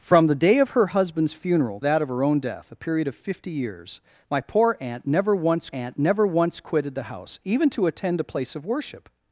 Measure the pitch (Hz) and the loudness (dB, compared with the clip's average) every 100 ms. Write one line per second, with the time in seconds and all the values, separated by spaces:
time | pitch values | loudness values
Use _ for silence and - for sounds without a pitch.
0 | - 170 160 143 170 262 269 254 185 196 | 6 6 6 4 4 4 4 2 2 2
1 | 185 160 156 - 180 170 123 101 143 156 | 0 0 -2 -2 0 2 0 -2 0 0
2 | 143 123 139 147 131 90 - 113 - 160 | 0 0 2 2 -2 -8 -14 -10 -4 -2
3 | 147 - - 180 185 156 120 87 85 - | -2 -6 -8 -8 -8 -6 -6 -8 -16 -18
4 | _ _ _ 143 - 208 226 - 127 120 | _ _ _ -4 0 2 2 0 -8 -6
5 | - 156 202 202 160 170 - 131 123 - | 0 0 2 0 2 0 -2 -8 -8 -2
6 | 151 208 208 165 170 - - 160 143 135 | 0 2 2 2 0 -2 -2 -2 -2 -8
7 | 117 101 92 - 190 247 311 - 175 - | -10 -12 -12 -12 -4 0 0 2 -2 0
8 | 185 170 156 - 131 156 165 269 - - | -4 -2 -4 -6 -6 -8 -6 -6 -6 -16
9 | - _ _ | -20 _ _